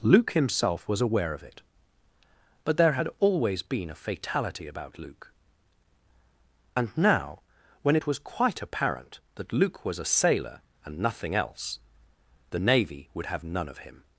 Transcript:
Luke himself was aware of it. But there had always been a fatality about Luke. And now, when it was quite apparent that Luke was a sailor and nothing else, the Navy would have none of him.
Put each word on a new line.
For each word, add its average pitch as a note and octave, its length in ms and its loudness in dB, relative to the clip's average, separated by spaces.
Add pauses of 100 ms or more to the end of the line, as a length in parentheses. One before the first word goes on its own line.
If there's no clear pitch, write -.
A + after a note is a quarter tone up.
Luke E3+ 280 6
himself A#2 580 0
was G#2 100 0
aware G#2+ 360 2
of C#2+ 80 -14
it. - 180 -20 (1040)
But D#3+ 120 0
there E3 160 6
had D#3+ 140 -2 (120)
always C3 420 2
been G2+ 260 -4
a D#2 80 -10
fatality G2+ 720 -6
about D2 340 -12
Luke. - 320 -14 (1400)
And A#2+ 220 0
now, A2 440 2 (420)
when D3 140 4
it D#3 120 2
was C#3+ 140 0
quite - 420 -2
apparent - 580 -4 (160)
that F#2+ 180 -6
Luke F#3 300 2
was F2 140 -4
a E2 80 -8
sailor F2 540 0 (260)
and D2+ 140 -10
nothing G2 340 -2
else, - 460 -4 (720)
the F2+ 80 -2
Navy F2+ 560 0
would E2+ 140 -6
have F2 180 -6
none E2 240 -4
of C2+ 100 -14
him. B1+ 260 -20 (140)